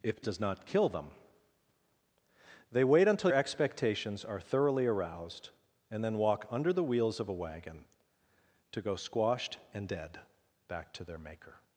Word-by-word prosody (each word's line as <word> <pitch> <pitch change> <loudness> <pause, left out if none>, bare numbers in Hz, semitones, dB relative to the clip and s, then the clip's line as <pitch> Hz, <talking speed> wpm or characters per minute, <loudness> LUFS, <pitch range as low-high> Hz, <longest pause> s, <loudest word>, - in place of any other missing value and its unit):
If 110 -1 -3
does 105 -5 -5
not 100 -3 -3
kill - - +3
them - - -8 1.6
they 125 +2 +4
wait 155 +9 +8
until 205 -3 +4
expectations 135 -7 0
are 100 -4 -7
thoroughly 135 +4 +2
aroused 85 -7 -3 0.4
and 110 -1 -5
then 110 -1 -2
walk 105 0 +2
under 155 +10 +1
the 180 - +2
wheels 120 -6 +1
of 115 -3 -5
a 95 -3 -5
wagon 80 -2 -10 0.9
to - - -6
go - - -3
squashed 120 +2 -1 0.2
and 100 -2 -8
dead - - -9 0.5
back - - -10
to - - -11
their 85 -2 -13
maker. 75 0 -18
110 Hz, 155 wpm, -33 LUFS, 95-130 Hz, 1.6 s, wait